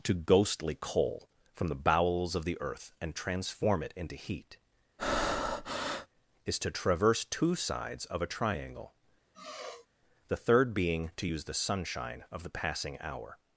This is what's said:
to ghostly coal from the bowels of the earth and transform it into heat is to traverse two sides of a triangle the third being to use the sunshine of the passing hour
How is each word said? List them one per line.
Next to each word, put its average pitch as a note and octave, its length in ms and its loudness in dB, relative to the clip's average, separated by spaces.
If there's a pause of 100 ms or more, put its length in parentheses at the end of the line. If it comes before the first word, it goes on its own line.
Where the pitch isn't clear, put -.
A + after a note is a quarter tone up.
to G2 120 2
ghostly F2+ 600 4
coal - 540 -2 (240)
from - 140 -2
the D2 80 0
bowels F2 580 4
of F2 100 0
the E2+ 160 -2
earth B1+ 400 -8
and D#2+ 160 -6
transform F#2+ 680 0
it - 120 -8
into E2+ 200 -6
heat - 420 -8 (1900)
is G#2 100 -2
to F#2 140 -2
traverse F#2+ 540 4
two E3+ 300 0
sides A#2+ 520 -6
of E2+ 160 -2
a - 100 -4
triangle A#2 600 -4 (1300)
the - 100 -2
third A#2+ 380 4
being E2+ 420 2
to G2 100 -4
use D#2+ 200 -2
the - 80 -8
sunshine D#2+ 760 -4
of E2 140 -8
the D#2+ 60 -8
passing D2 520 -4
hour C2 380 -8 (180)